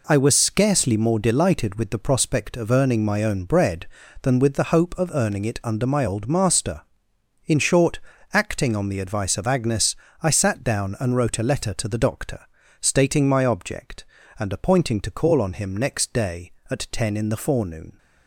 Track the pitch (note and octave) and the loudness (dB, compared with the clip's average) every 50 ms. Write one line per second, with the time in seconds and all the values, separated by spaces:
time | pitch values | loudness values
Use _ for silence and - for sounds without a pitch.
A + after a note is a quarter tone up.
0 | _ - D#3 C#3+ C3 C#3+ C#3 - - - - - G3+ G#3+ F#3+ - - C3 A2 G#2 | _ 4 4 4 6 4 4 4 0 0 2 2 2 4 4 2 2 0 0 2
1 | A2 A#2 A2+ G#2+ G#2 A2+ A2 C#3 E3+ F#3+ F3 - - G#2 F#2+ G#2+ A#2 - - G#2+ | 2 2 0 2 2 2 2 4 4 2 2 0 -2 -4 -4 -4 -4 -4 -4 -6
2 | - - C3+ A#2+ - - - A#2+ - - - B2 A#2 G#2 B2 C3 C#3 C3 A#2+ A2 | -2 0 0 0 0 -2 -2 -4 -4 -6 -10 -10 -2 2 2 2 4 2 2 2
3 | G#2+ G#2+ G#2 G#2 G#2+ A2 G2+ F#2+ F2+ - D3+ F3+ E3 G#2+ E2+ D#2+ - - - - | 0 0 0 0 0 0 -2 -2 -2 2 2 2 2 2 -2 -6 -12 -16 -18 -20
4 | - - - - - C#3 B2+ B2 C3+ C#3+ C#3 - C3 - - E3 E3+ F3 - - | -20 -20 -20 -4 0 2 2 4 4 2 2 0 -2 2 2 2 2 2 -2 -4
5 | F#3 E3+ - D3 A2+ G#2+ G2+ G2 G2+ A2+ A2+ - - A2+ A2 G#2+ A#2+ B2+ C#3+ D3 | -4 -2 0 0 0 0 0 -2 -4 -4 -6 -4 -4 -4 -2 -2 0 0 0 0
6 | C3 G2 F#2+ G#2 G2+ A2+ D#3+ F#3 F#3+ F3 - - - G2+ D#2+ D2+ _ _ _ _ | 0 -2 -2 -4 -2 0 2 2 4 4 2 0 -2 -4 -8 -8 _ _ _ _
7 | _ _ _ _ _ _ _ _ _ - D#3+ C#3+ - - F#3 F3 E3+ D3+ - - | _ _ _ _ _ _ _ _ _ 2 2 2 4 4 4 4 4 4 0 -6
8 | - - - _ - _ - G3+ G#3 _ - - D#3+ B2 A2 G#2 G2+ G2 G2 F#2+ | -14 -18 -20 _ -18 _ 0 0 0 _ -4 -2 0 0 0 0 -2 -2 -4 -4
9 | F#2+ F#2 A2 G#2 G2 F#2 - - F#2 A#2 C3+ C3 A2 A#2 A2+ G#2+ - - - - | -4 -4 -2 -2 -2 -2 -2 -2 0 -2 -2 0 0 -2 0 0 -2 -2 -4 -6
10 | - _ _ - - D#3+ C#3 - - G3+ - - - B2 A2 G2+ G2 G2 G2+ - | -16 _ _ -2 -2 0 2 2 2 2 0 0 -2 -2 -2 -2 -2 -4 -4 -2
11 | C#3 B2 B2 B2 A#2+ A2+ - - A2 B2+ C#3+ - - G#2+ F#2 - - G#2+ B2+ A#2 | -2 0 2 2 0 0 0 -2 0 0 0 -2 -2 -6 -6 -6 -6 -6 -2 0
12 | C3+ A#2 C#2+ _ - - - - - _ _ _ _ _ _ _ - - - C#3 | 0 0 0 _ -12 -12 -12 -14 -16 _ _ _ _ _ _ _ -4 0 2 2
13 | C3+ C3+ - D#3 C#3 C#3 C3+ C3+ C3 B2+ A2 F2 - - - - - _ - - | 2 2 2 2 2 4 2 2 2 0 0 -2 -6 -12 -12 -12 -12 _ -18 -18
14 | - - _ _ - - - - G#2+ G2 G2 - - - F#3+ F3+ D#3 - A#2+ G2+ | -18 -20 _ _ -20 -20 -8 -8 -6 -6 -6 -4 0 2 2 2 2 0 -2 -2
15 | - G#2 - - D3+ E3 E3+ C3+ G#2 F#2 F2+ - G#2 F#2+ F#2+ G2+ C3 C#3+ _ - | -2 -6 -4 0 2 2 2 2 0 -2 -4 -6 -8 -6 -4 -4 -4 -4 _ -4
16 | - - _ B2 A2 F#2 E2+ F2 F2+ - - _ _ - C3 - - - - - | -6 -2 _ -2 -2 -2 -6 -10 -14 -18 -20 _ _ -8 -8 -8 -6 -8 -4 -2
17 | A#2 G#2+ G#2 G#2+ G#2+ G#2+ A2 - - - C#3+ B2 G#2 F2 D#2+ D#2+ E2 E2+ - _ | -2 -2 -2 -2 -2 -4 -4 -4 -2 -2 0 0 -2 -4 -8 -12 -14 -16 -20 _
18 | _ _ _ _ _ | _ _ _ _ _